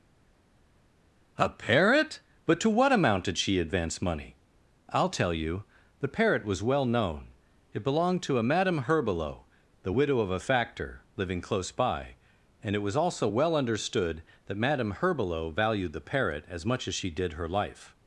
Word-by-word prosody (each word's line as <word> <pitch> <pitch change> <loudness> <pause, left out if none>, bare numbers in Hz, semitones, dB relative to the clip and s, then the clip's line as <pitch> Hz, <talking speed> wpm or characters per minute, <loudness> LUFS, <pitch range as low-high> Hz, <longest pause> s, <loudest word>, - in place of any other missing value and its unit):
"A - - +2
parrot? 310 +1 +4 0.3
But 165 +1 +4
to 225 - +4
what 260 +5 +5
amount 100 - +4
did 85 -4 -2
she 100 -2 +2
advance 85 -1 -2
money?" 80 -5 -5 0.5
"I'll - - +2
tell 85 - 0
you; 80 +5 -4 0.3
the 140 - -3
parrot 200 - +2
was 100 -1 -2
well 135 +4 +2
known; 85 - -1 0.4
it - - -6
belonged 170 - +1
to 135 -4 +1
a 115 - +1
Madame 175 +2 +2
Herbelot, 85 - -1 0.4
the 95 - -4
widow 140 +2 +3
of 105 -4 -1
a 95 -1 -2
factor, 115 +2 -2
living 95 -2 -3
close - - -3
by, 60 0 -2 0.5
and 100 - -2
it 105 - 0
was 100 -1 -3
also 175 0 +1
well 165 -1 +2
understood 110 - -1 0.2
that 95 - -7
Madame 120 -1 0
Herbelot 85 - -2
valued 105 -5 0
the - - -8
parrot 75 0 -2
as 85 0 -9
much 125 +2 -2
as 95 - -2
she 95 +1 -3
did 90 +1 -4
her 85 0 -6
life. 100 -3 -4
105 Hz, 170 wpm, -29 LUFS, 85-140 Hz, 0.5 s, what